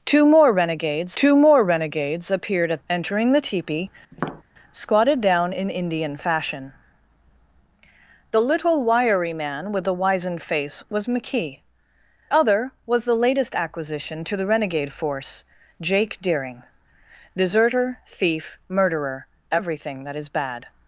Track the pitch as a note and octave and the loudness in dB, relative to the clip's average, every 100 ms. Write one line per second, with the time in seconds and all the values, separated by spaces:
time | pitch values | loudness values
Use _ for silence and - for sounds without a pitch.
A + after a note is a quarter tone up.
0 | - D4 D4 D#4+ D4 F#3 E3+ D#3 D#3+ D3 | 4 4 8 8 6 4 0 -2 -4 -4
1 | F3+ - C#4 C#4+ D4+ C#4+ F#3+ E3 D#3+ D3+ | -4 2 4 6 8 6 4 0 0 -4
2 | C#3+ E3+ F3 F#3+ - F#3 E3+ D#3+ - F3+ | -4 -4 -2 -4 -2 -2 0 -4 -4 -4
3 | E3+ G#3 A#3 C#4+ - F#3+ D#3+ D#3 F#3+ - | -2 0 2 2 0 -6 -4 -6 -6 -14
4 | - - - - _ _ _ - - G#3+ | -20 -8 -8 -8 _ _ _ -6 2 4
5 | A#3+ D4 G#3 F3 F3 - F#3+ F#3 F3 D#3+ | 4 2 2 2 0 -2 -4 -4 -4 -2
6 | D#3 C#3+ F3+ D#3+ - C#3 C3+ - _ _ | -4 -4 -2 -2 -4 -8 -12 -20 _ _
7 | _ _ _ _ _ _ _ _ _ _ | _ _ _ _ _ _ _ _ _ _
8 | _ _ _ A3 A#3+ D#4+ E4+ D#4+ A3+ A#3 | _ _ _ 0 2 2 2 2 2 2
9 | B3 F#3+ E3+ D#3+ D3 C#3+ F#3 G3+ F#3 F3+ | 4 2 0 -4 -6 -6 -4 -4 -2 0
10 | F#3+ F#3+ F3+ E3+ - D#3 C#3+ - - G#3 | 0 0 -2 -6 -4 -4 -2 -6 -4 -6
11 | G#3 A#3+ - B3+ D#3 C3+ _ _ _ _ | -2 -4 -4 -6 -6 -12 _ _ _ _
12 | _ _ _ D#4 B3+ G3+ C4 _ - A#3+ | _ _ _ 2 4 0 -2 _ -2 -2
13 | A#3+ A3+ A#3+ C4+ B3+ - E3 - D3+ D3+ | 2 2 2 0 -2 -4 -4 -6 -8 -8
14 | - D#3+ E3 G3 F#3+ A3+ G3+ E3 C#3+ - | -8 -8 -6 -4 0 0 0 -2 -4 -6
15 | D#3 C#3 - - - _ _ _ E3+ G3 | -6 -6 -6 -8 -10 _ _ _ -2 0
16 | G#3+ - F#3 D3+ C3 A#2+ - _ _ _ | -2 -4 -2 -2 -4 -14 -20 _ _ _
17 | _ - - - F#3 G#3+ A#3 B3+ B3 B3 | _ -20 -14 -2 0 2 2 0 -2 -6
18 | - - F3 D#3+ - - _ F#3+ F#3 D#3+ | -16 -2 -2 -2 -8 -20 _ 0 0 0
19 | C#3+ C3 - _ _ E3+ F3+ D#3 D3+ C3+ | -4 -8 -14 _ _ -4 -2 -6 -8 -10
20 | C#3 D3 D3 D#3 C3+ A#2+ - _ | -10 -10 -6 -4 -4 -8 -14 _